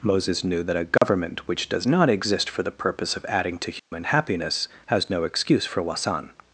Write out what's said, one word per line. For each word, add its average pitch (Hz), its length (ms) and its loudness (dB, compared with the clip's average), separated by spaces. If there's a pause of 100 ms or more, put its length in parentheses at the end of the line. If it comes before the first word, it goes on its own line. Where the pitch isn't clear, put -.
Moses 95 400 2
knew 87 200 0
that 87 140 0
a 85 80 0
government - 600 2
which - 220 -4
does 92 180 0
not 160 220 6
exist 101 420 2
for - 120 -4
the 85 100 -2
purpose - 460 -2
of - 100 -10
adding 90 320 -2
to - 120 -6
human - 340 -10
happiness 95 640 0 (160)
has 101 240 0
no 87 140 0
excuse - 420 0
for - 160 -4
wasan. 82 480 -4 (240)